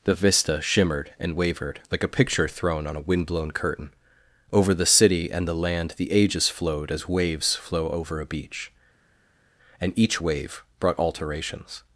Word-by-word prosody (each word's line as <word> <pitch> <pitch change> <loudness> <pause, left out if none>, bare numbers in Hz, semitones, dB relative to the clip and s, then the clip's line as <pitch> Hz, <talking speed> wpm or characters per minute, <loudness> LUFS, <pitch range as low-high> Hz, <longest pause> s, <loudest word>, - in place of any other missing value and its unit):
The 100 - +2
vista 90 -5 +4
shimmered 80 -7 +1
and 85 - -5
wavered, 85 -1 -3
like - - -2
a - - -3
picture - - +3
thrown 80 -4 -3
on 75 - -7
a 75 - -9
windblown 85 -2 -2
curtain. - - -5 0.6
Over 100 -1 +4
the 90 -1 -1
city 90 -5 +7
and 85 0 -3
the 85 - -2
land 85 -1 -3
the 90 - -4
ages 105 0 +4
flowed 75 -3 -5
as 75 +1 -5
waves 90 -4 +1
flow 80 -2 -4
over 80 -2 -6
a 75 - -8
beach, - - -9 1.1
and 90 +1 -3
each 110 -1 +3
wave 80 -3 -5 0.2
brought - - +1
alterations. 80 -2 -5
85 Hz, 165 wpm, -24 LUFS, 80-90 Hz, 1.1 s, city